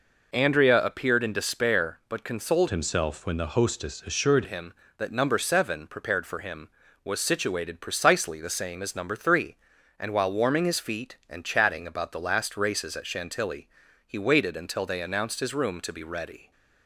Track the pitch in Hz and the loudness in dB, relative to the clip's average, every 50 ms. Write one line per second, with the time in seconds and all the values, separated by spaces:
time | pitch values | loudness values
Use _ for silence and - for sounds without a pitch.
0 | _ _ _ _ _ _ - 120 135 143 143 147 139 127 123 113 - 101 - - | _ _ _ _ _ _ 0 2 4 6 6 8 8 8 8 8 6 2 -4 0
1 | - 131 120 120 117 110 101 98 - - - _ 120 120 113 95 85 80 - _ | 2 4 4 4 2 0 -2 -2 -2 -4 -2 _ 2 4 4 4 2 0 -4 _
2 | _ _ 113 113 _ - 123 107 - - 165 170 185 - 104 85 78 - - 90 | _ _ -8 -8 _ -6 -6 -6 0 0 4 4 4 2 2 0 -2 0 2 2
3 | 78 78 76 - - 90 87 82 82 78 - 123 120 110 - - - 76 - - | 0 0 -2 -4 -4 -4 -2 -2 -2 0 4 4 4 4 0 -4 -8 -8 -8 -10
4 | - 98 - - - 143 143 135 107 - - 87 85 85 - _ _ _ _ - | -8 -6 -4 0 2 4 4 4 2 0 -8 -10 -10 -12 -18 _ _ _ _ -8
5 | 110 - 110 120 139 139 120 101 - - 165 185 190 - 82 76 78 - - - | -6 -4 0 0 2 2 2 0 2 2 2 2 2 0 -4 -6 -6 -12 -12 -8
6 | - - 101 90 85 - - 82 92 95 85 78 76 - _ _ _ - _ _ | -2 0 0 0 -2 -4 -10 -8 -8 -8 -10 -10 -12 -18 _ _ _ -20 _ _
7 | _ 98 101 - - - 170 165 - 123 92 87 85 82 82 - - 101 - - | _ -6 -4 -2 0 0 0 0 0 -2 -2 -2 -4 -6 -8 -10 -8 -6 -4 4
8 | - 151 180 - - 87 80 78 80 87 - - 101 90 87 92 98 98 - 95 | 4 4 4 4 0 -6 -6 -8 -6 -6 -4 -4 -4 -6 -6 -6 -8 -6 -6 -6
9 | 87 87 107 - - 165 175 160 95 67 - _ _ _ _ _ _ _ _ _ | -6 -6 -6 -2 2 2 2 2 2 -4 -12 _ _ _ _ _ _ _ _ _
10 | - 107 104 104 95 95 98 104 117 127 143 160 175 175 165 - - - 110 107 | -8 -2 0 0 0 2 2 2 2 2 2 2 0 0 -2 -2 -4 -6 -6 -6
11 | 127 _ - _ _ - 73 90 87 - - 120 107 101 85 80 85 85 76 87 | -8 _ -16 _ _ -14 -14 -10 -10 0 2 4 4 4 2 -2 -10 -8 -6 -6
12 | 85 - - 82 85 90 95 110 110 - - 101 101 107 101 - - 78 - - | -6 -4 -6 -6 -2 0 0 0 -2 -4 -2 0 0 0 0 -2 -6 -6 -10 -10
13 | - - - 95 87 82 - - 113 92 73 71 - _ _ _ _ _ _ _ | -8 -6 -8 -6 -8 -6 -4 -4 -4 -4 -4 -8 -12 _ _ _ _ _ _ _
14 | _ _ - 104 98 120 147 151 107 90 78 80 87 87 - 107 98 92 92 90 | _ _ -8 -2 2 4 4 4 4 2 -4 -6 -8 -6 -4 -4 -2 -2 -2 -4
15 | 85 90 98 101 110 113 - - 135 120 127 143 139 104 90 87 - - 82 85 | -2 -2 -2 -2 -2 -2 -4 -4 -4 -4 -2 -2 -2 -2 -2 -4 -8 -8 -10 -10
16 | 82 80 85 85 80 78 - - - _ _ _ _ _ _ _ _ | -10 -8 -6 -8 -8 -8 -12 -20 -20 _ _ _ _ _ _ _ _